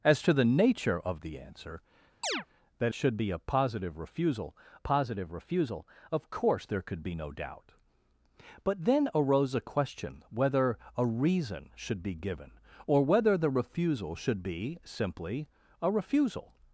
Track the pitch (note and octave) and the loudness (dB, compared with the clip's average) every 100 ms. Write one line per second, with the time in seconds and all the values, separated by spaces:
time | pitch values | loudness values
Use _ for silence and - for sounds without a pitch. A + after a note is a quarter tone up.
0 | D3+ D3 - C#3+ A#2 C3+ A#3+ - A#2+ E2+ | 6 4 4 6 6 6 4 4 0 0
1 | - E2 D#3+ - - - - D#2+ _ _ | -2 -6 -8 -10 -14 -14 -14 -14 _ _
2 | _ _ - C#4+ - _ _ _ A#2+ - | _ _ -6 -6 -8 _ _ _ -2 2
3 | C3+ A2 G#2+ F2 - C3 C3+ G#2 F2+ D#2 | 0 0 -2 -4 -2 0 0 -2 -6 -8
4 | D#2+ - E3+ A2 D#2 _ - - - C#3+ | -10 -2 -2 -2 -6 _ -20 -14 -2 0
5 | B2 G2+ E2+ E2 - F3+ C3+ F2 - - | 0 -4 -6 -10 -4 -2 -2 -4 -10 -20
6 | - D#3 _ - A#3 A#2+ - G2+ - F2 | -6 -6 _ -2 0 0 -2 -4 -4 -6
7 | D#2 E2 D2+ D2 C#2 - _ _ _ _ | -6 -6 -8 -8 -10 -10 _ _ _ _
8 | _ _ _ _ - - - G3 E3+ C#4+ | _ _ _ _ -20 -4 -4 0 2 2
9 | C#4 D#3 C#3 C#3 C#3 C3 - - C#3 - | 2 2 4 4 4 0 -2 -2 -2 -4
10 | D#2+ C#2 - A2 C3+ C3+ C3 A2+ - - | -10 -10 -10 -2 2 2 2 -2 -8 -2
11 | A#2+ A2+ D3 F#3 C3 D2 C#2+ - - G#2 | 0 2 2 2 -2 -8 -12 -16 -6 -4
12 | F#2 E2+ F#2+ D#2+ C#2+ - - - - C#3+ | -4 -4 -6 -6 -10 -20 -20 -14 2 2
13 | C#3 G#3+ A3 F#3+ D#3+ C3 A#2+ - E3+ C3 | 6 4 4 2 2 0 -2 -2 0 0
14 | E2 E2 - G2+ F#2 E2+ A#2 E3+ - - | -4 -4 -2 -2 -4 -6 -6 -8 -14 -4
15 | G2+ - E2+ B2+ D3+ _ _ _ F3 G#3+ | -4 -4 -6 -6 -8 _ _ _ -2 -2
16 | - C#4+ C4+ - - _ - | 0 0 0 -2 -12 _ -20